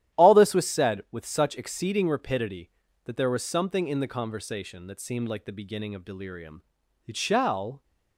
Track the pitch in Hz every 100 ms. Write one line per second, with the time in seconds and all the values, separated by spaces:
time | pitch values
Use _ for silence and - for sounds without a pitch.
0 | _ - 175 208 202 185 - - 127 101
1 | - 117 - - 147 - - - 180 202
2 | 180 143 - 131 110 92 82 _ _ _
3 | - 120 131 123 - 170 185 190 160 139
4 | 131 123 113 107 - 107 95 92 90 98
5 | - 120 117 107 - 98 98 107 107 98
6 | 90 95 95 90 80 78 _ _ _ _
7 | - 110 - 214 247 98 104 135 _ _
8 | _